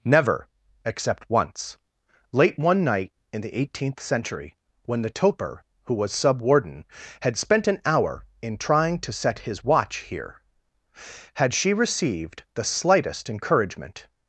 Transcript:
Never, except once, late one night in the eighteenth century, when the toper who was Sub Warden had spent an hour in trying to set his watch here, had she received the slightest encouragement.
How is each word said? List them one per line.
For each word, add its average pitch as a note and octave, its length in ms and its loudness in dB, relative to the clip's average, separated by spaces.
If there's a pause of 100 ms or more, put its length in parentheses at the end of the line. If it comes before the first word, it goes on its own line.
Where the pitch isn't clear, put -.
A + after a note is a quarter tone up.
Never, B2+ 440 4 (360)
except - 460 -4
once, - 480 -2 (540)
late C#3 260 2
one F3+ 260 2
night G2 300 0 (180)
in - 100 -6
the A2+ 140 -8
eighteenth C3+ 440 -4
century, F#2+ 560 -6 (300)
when A#2 180 -2
the A2+ 80 -2
toper - 520 0 (200)
who B2+ 100 -4
was G#2 180 0
Sub C3 300 2
Warden A2+ 440 2 (360)
had A#2+ 160 0
spent G#3+ 300 2
an G3 180 0
hour B2 400 2 (160)
in A2+ 160 -6
trying D#3+ 440 2
to A#2 120 -6
set - 260 -2
his G#2 240 -8
watch C3 360 2
here, - 420 -12 (960)
had C3 200 2
she G3 200 2
received B2+ 720 -2 (100)
the - 100 -4
slightest - 640 0
encouragement. G#2 800 -2 (200)